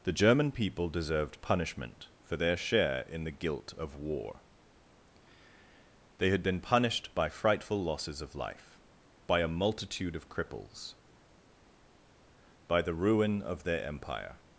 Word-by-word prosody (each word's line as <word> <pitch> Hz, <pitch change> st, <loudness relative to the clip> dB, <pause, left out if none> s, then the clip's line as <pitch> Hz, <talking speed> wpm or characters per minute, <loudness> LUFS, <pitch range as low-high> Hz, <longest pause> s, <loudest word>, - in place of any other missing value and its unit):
The -, -, 0 dB
German 125 Hz, +8 st, +7 dB
people 95 Hz, -8 st, -2 dB
deserved 80 Hz, -2 st, -2 dB
punishment -, -, -2 dB
for -, -, -4 dB
their 85 Hz, +1 st, +2 dB
share 65 Hz, -5 st, +3 dB
in 80 Hz, +3 st, -8 dB
the 80 Hz, -3 st, -7 dB
guilt -, -, -4 dB
of 75 Hz, -2 st, -8 dB
war. 75 Hz, +2 st, -6 dB, 1.8 s
They 95 Hz, -, +4 dB
had 100 Hz, -2 st, +3 dB
been 95 Hz, 0 st, +1 dB
punished 120 Hz, +3 st, +3 dB
by -, -, +1 dB
frightful 105 Hz, -2 st, +1 dB
losses 80 Hz, -3 st, -3 dB
of -, -, -10 dB
life, -, -, -9 dB, 0.5 s
by 85 Hz, -1 st, +5 dB
a 85 Hz, -, +2 dB
multitude 95 Hz, 0 st, -1 dB
of 75 Hz, -2 st, -9 dB
cripples, -, -, -8 dB, 1.7 s
by 85 Hz, 0 st, +4 dB
the 85 Hz, 0 st, -2 dB
ruin 105 Hz, +2 st, +3 dB
of 90 Hz, -1 st, -6 dB
their 85 Hz, -1 st, -1 dB
Empire. 75 Hz, -1 st, -8 dB
85 Hz, 135 wpm, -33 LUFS, 80-100 Hz, 1.8 s, German